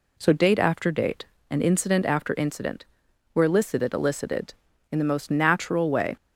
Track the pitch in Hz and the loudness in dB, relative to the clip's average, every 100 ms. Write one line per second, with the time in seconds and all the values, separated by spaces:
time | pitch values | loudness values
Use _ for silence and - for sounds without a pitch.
0 | _ _ - 156 185 208 170 165 175 156 | _ _ 2 4 4 4 2 0 -2 0
1 | - - - _ _ 143 - 185 190 185 | -2 -4 -16 _ _ -2 2 0 2 0
2 | 185 147 - - 147 - - - - _ | 0 -2 -2 -4 -4 -4 -8 -8 -18 _
3 | _ _ _ 165 160 190 220 127 123 - | _ _ _ 0 4 2 0 -2 -2 -2
4 | 143 - - - - - _ _ _ 156 | -2 -2 -6 -6 -6 -18 _ _ _ -2
5 | 151 143 - 147 156 175 - 170 165 135 | -2 -2 -2 2 2 2 0 -2 0 0
6 | 82 - _ | -2 -6 _